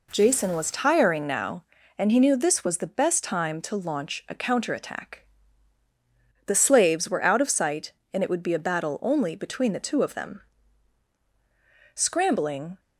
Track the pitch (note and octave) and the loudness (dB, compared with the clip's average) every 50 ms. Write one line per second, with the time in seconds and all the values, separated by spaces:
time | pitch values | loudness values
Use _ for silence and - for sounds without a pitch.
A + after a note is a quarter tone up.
0 | _ _ - - G3+ A#3 B3+ - A3+ F#3 F3 D#3+ D#3 - - - - C#4 D#4+ E4+ | _ _ 0 4 4 4 4 2 0 -2 -2 -2 -2 -4 -6 0 2 2 4 6
1 | C4 F3+ D#3+ D3+ D3 C#3+ C3+ A#2 G2+ F#2+ E3+ F3+ _ _ _ _ _ _ _ - | 4 4 2 0 -4 -4 -4 -4 -4 -6 -8 -10 _ _ _ _ _ _ _ -2
2 | G3 G#3+ A3+ B3+ C4 C#4+ C#4 B3 C#4+ F4 F4 - - F#3 E3+ - F#3 D#3+ _ - | 0 2 4 6 6 6 4 4 2 0 0 0 -2 -4 -4 -4 -6 -6 _ 0
3 | C#4 E4+ E4+ - - - - F3 E3 D#3+ D#3 D#3+ - - G#3+ G3+ F3 E3+ D3+ C#3+ | 0 2 0 -2 -4 -4 -4 -2 -2 -4 -4 -8 -8 -6 -6 -6 -4 -4 -4 -6
4 | C#3+ - - - _ - - - - - B3 B3 - - C#3+ - - - - - | -6 -8 -10 -12 _ -14 -12 -8 -2 0 0 0 0 -2 -8 -8 -8 -12 -12 -12
5 | - _ - - _ _ _ _ _ _ _ _ _ _ _ _ _ _ _ _ | -12 _ -20 -20 _ _ _ _ _ _ _ _ _ _ _ _ _ _ _ _
6 | _ _ _ _ _ _ _ _ _ - G3+ G3 - - C#4 B3 F#3+ E3 D#3+ D#3+ | _ _ _ _ _ _ _ _ _ -2 2 2 4 6 8 8 8 6 4 0
7 | - - G3 D#3+ - F3 G3 A#3+ C#4+ C#4 - - E3+ D3+ D3 D#3 - - _ _ | -2 -4 -4 0 2 2 4 4 2 0 0 -2 -2 -2 -2 -6 -10 -14 _ _
8 | _ _ - G3 - - F3+ F3 F3 F3 E3+ D#3+ D#3+ F#3 F3+ E3+ E3+ D3+ C#3+ - | _ _ -4 -4 -2 -2 -2 -4 -2 -2 -2 -2 -2 -2 -2 -2 -2 -4 -6 -4
9 | - - D4 D#4 A3+ E3 D#3+ G3 - - - - B3+ A#3 F3 - - - - C#4 | -2 0 0 0 0 -2 -4 -8 -12 -12 -4 -2 -2 -2 -2 -4 -6 -4 0 0
10 | F#3 - - - - - - G#3 _ _ _ _ _ _ _ _ _ _ _ _ | 0 0 -2 -8 -10 -10 -12 -18 _ _ _ _ _ _ _ _ _ _ _ _
11 | _ _ _ _ _ _ _ _ _ _ _ _ _ _ _ _ _ _ _ - | _ _ _ _ _ _ _ _ _ _ _ _ _ _ _ _ _ _ _ -4
12 | - - - E4 F#4 G4 C#4+ F#3 D3+ D3 C#3+ C3+ D3 E3 F#3 _ _ _ _ | -4 -2 0 0 2 2 2 2 0 -2 -4 -6 -8 -10 -12 _ _ _ _